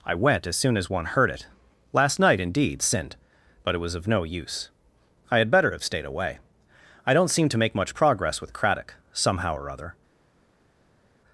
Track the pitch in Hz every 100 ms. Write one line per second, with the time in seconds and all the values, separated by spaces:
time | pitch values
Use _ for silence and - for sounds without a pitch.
0 | - 87 131 101 87 - 131 107 90 95
1 | 85 - 113 64 - _ _ _ _ 131
2 | 139 - 190 104 87 139 117 69 - 101
3 | 71 - _ _ _ _ - 87 85 87
4 | 85 104 82 87 - - - _ _ _
5 | _ _ _ 120 110 185 147 82 - 82
6 | 71 73 87 - _ _ _ _ - -
7 | - 143 185 - 156 113 113 104 92 -
8 | 151 104 82 - - - 107 90 - -
9 | _ - 117 92 87 73 71 69 82 -
10 | _ _ _ _ _ _ _ _ _ _
11 | _ _ _